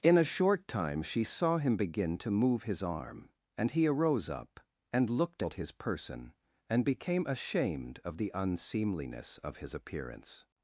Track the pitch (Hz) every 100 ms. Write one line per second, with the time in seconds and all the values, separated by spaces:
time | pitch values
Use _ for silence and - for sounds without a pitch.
0 | - 175 156 - 190 196 - 107 78 76
1 | 80 113 113 - 170 165 143 101 98 80
2 | 85 82 113 101 127 120 - 92 90 80
3 | 62 - - _ _ - 113 160 156 143
4 | 160 127 - 67 58 - _ _ _ 123
5 | 117 120 170 - 90 - 80 - 120 85
6 | - 62 60 _ _ _ _ 117 123 131
7 | - 180 170 131 - 185 120 73 62 64
8 | 87 80 104 95 95 87 - 110 107 90
9 | 67 60 58 - 76 - 71 73 - 80
10 | 62 57 - - _ _